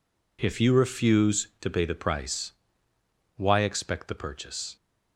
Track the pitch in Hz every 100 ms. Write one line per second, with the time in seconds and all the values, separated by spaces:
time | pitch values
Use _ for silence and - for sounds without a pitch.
0 | _ _ _ _ 98 - 120 127 123 -
1 | 120 107 107 101 - _ 95 87 82 82
2 | 90 76 64 - - _ _ _ _ _
3 | _ _ _ - 95 101 104 - - 85
4 | - 87 76 - - - - - _ _
5 | _